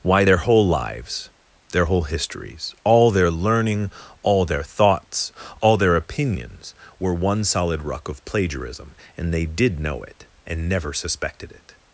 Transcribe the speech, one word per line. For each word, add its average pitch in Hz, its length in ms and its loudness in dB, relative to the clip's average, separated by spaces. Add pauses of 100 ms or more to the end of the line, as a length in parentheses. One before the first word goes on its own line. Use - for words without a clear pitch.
Why, 95 240 4
their 95 140 6
whole 110 300 4
lives, 58 640 -4 (420)
their 87 120 2
whole 85 200 0
histories, 57 720 -10 (100)
all 117 260 6
their 92 200 4
learning, 104 600 -2 (300)
all 98 240 2
their 73 180 -4
thoughts, - 720 0 (280)
all 110 160 6
their 92 200 4
opinions 76 800 -6 (240)
were 92 160 -2
one 101 300 0
solid 85 380 -2
ruck 73 260 -8
of - 160 -12
plagiarism, 69 680 -6 (220)
and 85 160 -4
they 82 140 -2
did 80 340 0
know 69 220 -6
it - 240 -20 (180)
and 82 240 -6
never 92 240 -2
suspected - 600 -8
it. - 240 -20 (160)